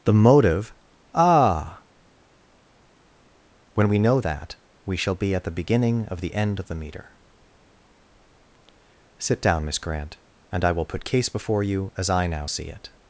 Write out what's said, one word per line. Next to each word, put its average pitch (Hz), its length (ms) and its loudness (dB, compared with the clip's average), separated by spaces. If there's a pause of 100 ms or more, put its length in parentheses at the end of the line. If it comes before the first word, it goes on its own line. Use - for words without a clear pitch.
"The 110 100 4
motive, 107 600 6 (400)
ah! 127 720 2 (1900)
When 107 140 4
we 104 120 2
know 117 200 4
that, 76 360 -6 (300)
we 95 100 -4
shall 95 180 -2
be 98 200 -2
at 92 100 -2
the 87 80 -6
beginning 113 540 0
of 90 140 -10
the 87 140 -6
end 104 240 -2
of 90 100 -10
the 82 60 -10
meter. 76 360 -12 (2000)
Sit - 240 -4
down, 82 240 2
Miss 73 120 -6
Grant, 76 400 -8 (340)
and 90 120 -2
I 87 80 2
will 82 140 -2
put - 180 -10
case 127 240 -2
before 104 340 -2
you 98 340 -4
as 95 120 -4
I 90 180 0
now 76 200 -4
see 78 220 -8
it." - 240 -16 (200)